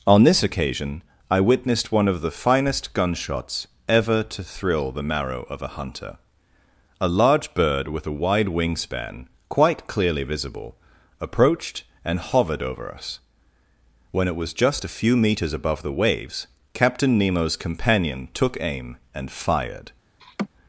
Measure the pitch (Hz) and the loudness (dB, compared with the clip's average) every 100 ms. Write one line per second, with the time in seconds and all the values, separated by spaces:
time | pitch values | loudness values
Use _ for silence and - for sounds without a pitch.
0 | - 101 131 165 101 - 73 65 71 76 | 8 8 8 6 0 0 -2 -2 -6 -8
1 | _ _ _ 92 98 127 127 113 - 110 | _ _ _ 2 4 2 2 -2 0 2
2 | 101 87 80 - 120 135 139 135 - 104 | 2 0 -4 -2 2 2 2 -4 -4 -2
3 | 90 85 - 67 - - - _ - 113 | -2 -2 -4 -6 -6 -12 -12 _ 2 2
4 | 110 110 107 - 92 - 95 78 67 65 | 4 0 -2 -10 -12 -4 0 0 0 -4
5 | 73 76 67 64 - 71 67 - 67 - | -2 -2 -4 -6 -8 -10 -8 -8 -10 -10
6 | 50 - _ _ _ _ _ _ _ _ | -14 -14 _ _ _ _ _ _ _ _
7 | 92 90 123 147 - - 78 69 67 76 | 0 4 4 4 0 2 2 2 -2 -6
8 | 78 73 87 104 98 85 85 82 - 64 | -6 -4 0 2 0 0 0 -2 -6 -8
9 | 55 62 62 _ _ - 160 160 - - | -8 -12 -18 _ _ 2 2 2 -6 0
10 | 90 73 67 76 69 55 55 - _ _ | 0 0 -4 -6 -6 -10 -14 -16 _ _
11 | _ _ 85 - 135 165 - - - _ | _ _ -6 4 4 4 -6 -12 -16 _
12 | 82 87 - 131 87 73 65 60 53 - | -4 -4 2 2 2 -2 -4 -6 -12 -12
13 | - - _ _ _ _ _ _ _ _ | -14 -16 _ _ _ _ _ _ _ _
14 | _ 95 90 82 82 - 127 143 - - | _ -2 0 -2 -6 2 2 2 -8 -2
15 | 110 123 110 107 82 73 80 76 - 71 | 2 4 2 2 -2 -2 -2 -2 -4 0
16 | 110 62 62 - - _ _ - 127 123 | 0 0 -6 -12 -14 _ _ 0 0 2
17 | 135 113 98 87 80 - 82 82 113 110 | 2 4 4 2 0 -2 -6 -2 2 2
18 | 82 65 64 - 127 - 82 69 62 62 | 0 -6 -10 -2 -2 -2 -6 -6 -10 -16
19 | _ - 65 - - 78 60 50 - _ | _ -10 -10 -6 -2 -2 -2 -10 -18 _
20 | _ _ - - 202 _ | _ _ -20 -10 -10 _